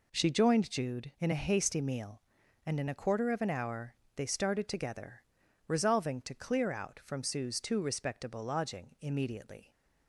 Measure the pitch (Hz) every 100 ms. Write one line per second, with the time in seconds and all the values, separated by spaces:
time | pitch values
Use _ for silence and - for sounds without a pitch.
0 | _ - 165 151 226 233 180 - 127 123
1 | 139 _ 170 156 143 196 - 160 139 123
2 | 104 107 _ _ _ _ - 151 139 139
3 | 196 208 240 233 208 135 117 113 120 _
4 | _ - 139 - 196 202 208 185 127 107
5 | - - _ _ _ _ - 160 208 226
6 | 156 127 - 131 - 262 226 117 95 -
7 | - 139 127 147 123 117 - 226 151 -
8 | 131 - 120 117 113 151 156 98 85 _
9 | 147 139 131 110 - 95 - _ _ _